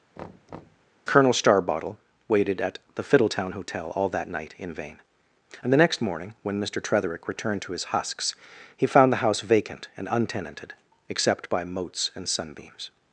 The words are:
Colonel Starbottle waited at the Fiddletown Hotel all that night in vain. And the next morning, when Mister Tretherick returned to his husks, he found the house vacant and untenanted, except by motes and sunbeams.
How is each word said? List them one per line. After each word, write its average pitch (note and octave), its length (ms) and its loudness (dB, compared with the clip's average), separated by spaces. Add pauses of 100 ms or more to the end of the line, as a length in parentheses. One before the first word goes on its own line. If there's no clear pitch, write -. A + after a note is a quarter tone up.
(1080)
Colonel C3+ 240 6
Starbottle F2+ 640 2 (320)
waited G2+ 320 2
at F#2 200 -4 (160)
the G#2+ 80 -6
Fiddletown G2+ 500 2
Hotel F2+ 440 -8
all G2 140 0
that F#2 180 -4
night D#2 300 -8
in F2+ 160 -10
vain. D#2 240 -12 (680)
And B2 80 -2
the C3+ 60 8
next D#3+ 240 4
morning, F#2 320 -4 (100)
when G2+ 160 -2
Mister G#2 220 -4
Tretherick F#2 480 -2
returned G2+ 340 -4
to - 100 -10
his - 200 -6
husks, - 420 -4 (400)
he - 120 0
found C3 260 8
the A2 100 -2
house G#2+ 200 0
vacant G2+ 460 0 (100)
and F#2+ 120 -8
untenanted, G2+ 640 -4 (380)
except - 400 0
by F2+ 120 0
motes F2+ 520 -6
and F#2 120 -10
sunbeams. - 640 -10 (240)